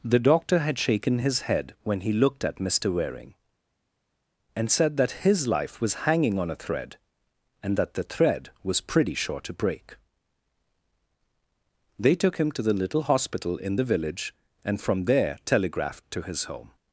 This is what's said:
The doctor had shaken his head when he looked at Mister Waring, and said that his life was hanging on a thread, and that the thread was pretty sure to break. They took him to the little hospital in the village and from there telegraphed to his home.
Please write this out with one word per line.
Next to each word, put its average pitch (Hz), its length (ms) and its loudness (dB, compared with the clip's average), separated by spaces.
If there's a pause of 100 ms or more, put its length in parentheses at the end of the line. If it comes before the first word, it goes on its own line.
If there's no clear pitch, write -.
The 120 160 4
doctor 156 400 4
had 147 200 -2
shaken 123 400 2
his 123 240 -2
head 73 420 -2
when 101 180 -2
he 107 120 -2
looked 135 320 2
at - 160 -4
Mister 95 280 -2
Waring, 69 460 -4 (1200)
and 113 160 -2
said 151 260 2
that - 260 0
his 185 240 2
life 76 320 -2
was - 300 0
hanging 143 300 2
on 87 100 -2
a 78 60 -4
thread, 64 420 -6 (680)
and 98 140 0
that 92 160 0
the 87 100 -4
thread 92 460 0 (140)
was 92 180 -2
pretty 117 320 0
sure 69 280 -6
to - 120 -10
break. - 440 -4 (2000)
They 127 160 4
took 180 240 0
him 151 140 2
to 117 100 -4
the 107 100 2
little 98 300 0
hospital 92 560 -2
in 98 180 -2
the 123 80 0
village 90 500 -2 (300)
and 101 160 -2
from 95 240 0
there 92 420 2
telegraphed 87 680 -2
to 90 100 -6
his 85 240 -8
home. 58 260 -12 (220)